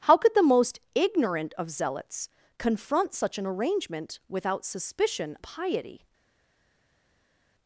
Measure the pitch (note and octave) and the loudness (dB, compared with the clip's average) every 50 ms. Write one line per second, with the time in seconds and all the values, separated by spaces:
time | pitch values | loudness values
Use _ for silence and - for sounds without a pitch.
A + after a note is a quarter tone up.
0 | - - D#4+ E4 - A4+ A4 G#4 F4+ C#4+ B3+ B3 A#3+ - - - _ _ _ C4 | 8 8 6 8 8 4 6 6 6 8 6 6 4 2 -2 -14 _ _ _ 0
1 | E4+ G4+ A4+ F4+ B3 F#3+ F3 D#3 D#3 D#3 - - E3+ E3 D#3 - E3+ C3 C3+ - | 0 2 2 0 0 0 0 -2 -4 -6 -6 -8 -8 -8 -6 -4 -4 -4 -4 -6
2 | - _ - - - - _ _ _ _ _ - - A#3 A3+ G3+ - - C#4 E4 | -10 _ -12 -12 -12 -12 _ _ _ _ _ -4 -2 0 0 -2 -2 -2 -2 -2
3 | G4 - - - A#3 G3 - G#3 G3 F#3+ F#3 F#3 A3+ D#4+ G#4 G4 - - E3 D#3 | 0 -2 -4 -4 -4 -4 -4 -4 -6 -4 -4 -2 -2 -2 -2 -2 -2 -4 -8 -8
4 | D#3+ - - - _ _ - F#3+ - F#3+ F#3+ - - - - F#3+ - - - - | -8 -10 -14 -18 _ _ -8 -4 -4 -4 -4 -4 -6 -10 -10 -10 -10 -10 -2 -2
5 | G4+ G4 - - E3 D3+ D3 - - - - D#4 F4+ F#4+ C#4 E3 A#2 A#2 - - | -2 -2 0 -6 -8 -8 -10 -14 -16 -16 -10 -8 -4 -4 -4 -4 -4 -8 -18 -20
6 | _ _ _ _ _ _ _ _ _ _ _ _ _ _ _ _ _ _ _ _ | _ _ _ _ _ _ _ _ _ _ _ _ _ _ _ _ _ _ _ _
7 | _ _ _ _ _ _ _ _ _ _ _ _ _ | _ _ _ _ _ _ _ _ _ _ _ _ _